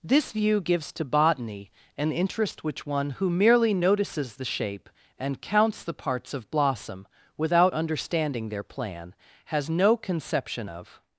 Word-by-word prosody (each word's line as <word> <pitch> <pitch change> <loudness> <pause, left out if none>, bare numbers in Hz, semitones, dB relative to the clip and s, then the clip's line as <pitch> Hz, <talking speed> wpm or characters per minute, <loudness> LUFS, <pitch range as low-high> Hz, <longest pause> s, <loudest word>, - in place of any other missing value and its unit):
This 280 - +3
view 215 -1 +2
gives 175 -4 0
to 160 - -4
Botany 125 -9 +1 0.2
an 150 +2 0
interest 190 +5 -2
which 155 -1 -5
one 140 0 -1
who 190 +7 -1
merely 220 +5 +5
notices 180 - +1
the 130 -1 -8
shape 100 -5 -4 0.3
and 135 0 -4
counts 210 +1 +2
the 170 - -5
parts 130 -3 -5
of 130 -6 -7
blossom, 135 -10 -1 0.3
without 170 +3 +5
understanding 155 -6 -2
their 105 -1 -5
plan, 90 -10 -8 0.3
has 150 -1 -2
no 190 +7 +5
conception 165 - -4
of. 85 -1 -13
155 Hz, 150 wpm, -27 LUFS, 125-185 Hz, 0.3 s, merely